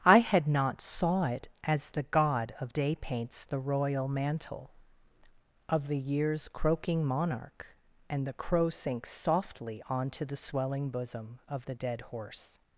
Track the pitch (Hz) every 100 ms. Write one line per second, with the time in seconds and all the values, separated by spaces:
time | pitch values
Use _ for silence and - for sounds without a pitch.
0 | 180 220 226 185 147 143 135 - - -
1 | 170 190 147 120 - _ - 151 - 151
2 | 139 156 151 127 113 - 123 - 143 160
3 | - 123 117 - - 135 135 139 143 135
4 | 135 139 143 156 - - 131 - - -
5 | - _ - - _ _ - 160 143 143
6 | 135 143 151 156 - - 156 160 - 165
7 | 147 131 170 123 - _ - - _ _
8 | _ 143 135 - - 175 170 - 143 123
9 | - - - 170 - - 113 107 - 131
10 | 131 - 135 139 - 139 135 139 143 123
11 | 123 117 110 123 - 139 127 123 127 117
12 | - 117 104 - - - _